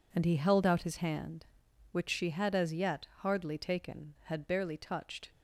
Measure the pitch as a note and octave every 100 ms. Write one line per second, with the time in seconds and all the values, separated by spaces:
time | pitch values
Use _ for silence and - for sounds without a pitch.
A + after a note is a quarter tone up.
0 | _ F3 E3+ D#3+ E3 G3 F#3 F3 E3+ -
1 | E3+ D3+ - D#3+ - - _ _ - F3
2 | - - F3 D#3 G#3 F#3+ E3+ D#3+ F#3+ D3
3 | - - F#3+ G3 E3 D3+ - F3+ - D3
4 | D3+ - - D#3+ D3 F#3 F3+ D#3 - E3+
5 | - - - _